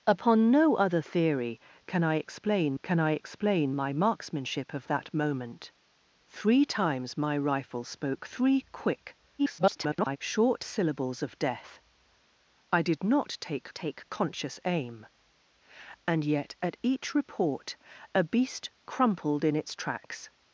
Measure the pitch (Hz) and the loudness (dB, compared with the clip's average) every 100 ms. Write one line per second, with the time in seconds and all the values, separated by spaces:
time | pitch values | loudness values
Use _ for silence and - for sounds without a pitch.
0 | - 196 240 220 226 277 311 226 196 170 | 2 4 4 6 6 6 6 4 2 2
1 | - 175 165 139 120 113 - - - 185 | 0 2 2 2 -2 -6 -16 -20 -4 0
2 | 165 156 - - 208 208 151 135 - 170 | 2 0 -4 -8 -2 0 0 -2 -2 0
3 | 156 156 - - 208 190 139 139 139 139 | 2 0 -6 -4 0 2 0 0 -2 0
4 | 208 - - 151 131 - 131 143 - 147 | 0 -2 -6 -6 -6 -6 -6 -10 -2 -4
5 | - 156 151 135 120 117 - _ _ _ | -2 -2 -2 -2 -8 -14 -20 _ _ _
6 | _ _ _ - 202 254 285 - 175 131 | _ _ _ -2 4 4 4 2 0 0
7 | 127 - 147 147 143 135 135 123 123 - | -4 -2 -2 0 0 -2 -2 -8 -8 -6
8 | 143 135 - - 262 269 - - - - | -4 -4 -8 0 2 2 -2 -4 -4 -4
9 | - - _ - 285 - 185 - 151 151 | -10 -20 _ -4 -4 2 0 2 -4 0
10 | 135 139 - - 240 - - - 165 143 | -2 -2 -4 2 2 2 -4 -2 -2 0
11 | 127 123 135 - 143 120 - - _ _ | -4 -4 -6 -2 -4 -4 -12 -20 _ _
12 | _ _ _ _ _ _ _ 175 170 160 | _ _ _ _ _ _ _ 2 2 0
13 | 196 285 - - - 147 - - 160 - | 2 2 0 -10 -6 -8 -8 -8 -8 -8
14 | - - 175 - 139 - 180 175 123 113 | -14 -4 -4 -2 -8 -6 -2 -2 -4 -10
15 | 110 _ _ _ _ _ _ - - - | -20 _ _ _ _ _ _ -20 -20 -8
16 | - 165 147 147 - - 180 - 240 262 | 0 0 2 -2 -2 -6 -6 -2 -2 -2
17 | - 294 - - 165 131 - - - - | -2 -2 -2 -2 0 0 -8 -16 -20 -20
18 | - 196 170 233 254 - - _ - - | -2 0 2 2 0 -4 -14 _ -14 2
19 | 254 190 151 147 156 151 - - - 120 | 2 2 0 2 2 0 -4 -8 -6 -8
20 | - - - _ _ | -10 -16 -16 _ _